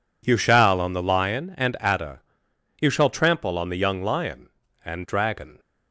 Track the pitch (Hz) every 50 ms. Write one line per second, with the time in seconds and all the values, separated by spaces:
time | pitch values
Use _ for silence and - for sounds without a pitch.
0 | _ _ _ _ - 123 123 107 - - 117 120 117 101 95 90 90 92 92 90
1 | 90 95 92 92 95 98 107 131 165 190 180 - 131 127 - - 107 101 98 90
2 | 82 73 67 - _ _ _ _ _ _ _ _ _ _ _ _ 151 147 - -
3 | 151 127 - - 160 165 170 - - 98 87 87 85 87 90 90 98 98 98 92
4 | 92 104 127 147 165 101 69 65 62 _ _ _ _ _ _ _ _ - 85 87
5 | 90 - - 101 104 110 104 - 76 76 73 - _ _ _ _ _ _